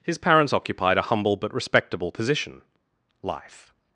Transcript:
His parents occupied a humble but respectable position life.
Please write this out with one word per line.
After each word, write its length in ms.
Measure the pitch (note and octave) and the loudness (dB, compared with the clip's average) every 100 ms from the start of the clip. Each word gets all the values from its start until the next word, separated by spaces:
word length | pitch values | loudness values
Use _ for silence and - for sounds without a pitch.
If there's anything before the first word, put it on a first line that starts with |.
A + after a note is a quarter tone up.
His 140 | - E3 | -6 -4
parents 360 | F#3 D#3 C#3+ | 4 4 4
occupied 440 | G#2 - - F#2 F#2 | 0 -2 -2 2 2
a 60 | |
humble 320 | - A2 G#2 | 2 0 0
but 180 | G2+ G#2 | -2 -2
respectable 580 | B2 - A#2+ - F#2 F2 | -6 0 0 0 -6 -6
position 500 | - A2+ D3 - C2 _ _ _ _ _ _ | -4 -4 -4 -6 -16 _ _ _ _ _ _
life. 500 | F#2+ D2+ - - _ _ _ | -10 -10 -14 -20 _ _ _